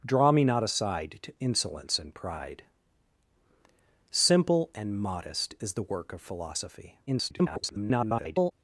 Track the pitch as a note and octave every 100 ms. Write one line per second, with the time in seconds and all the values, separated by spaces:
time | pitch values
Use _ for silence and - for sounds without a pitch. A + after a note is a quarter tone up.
0 | B2 C3 C#3+ D3+ C3+ A#2+ A2 - G#2 F2+
1 | D#2+ - - - C3 A#2 F#2 D2+ - -
2 | D2+ - F#2 D#2+ C#2 C#2+ - _ _ _
3 | _ _ _ _ _ _ _ _ _ _
4 | _ - - F3 F3 E3+ D#3+ - G#2 G2+
5 | G2+ F2+ - E2+ - - G#2+ A#2+ F#2 F#2+
6 | D#2+ F#2 - F2+ D#2+ D#2 - - - _
7 | - B2+ - - F3+ - - G2+ G#2 B2
8 | A2+ A2+ D#2+ D#2+ F3+ _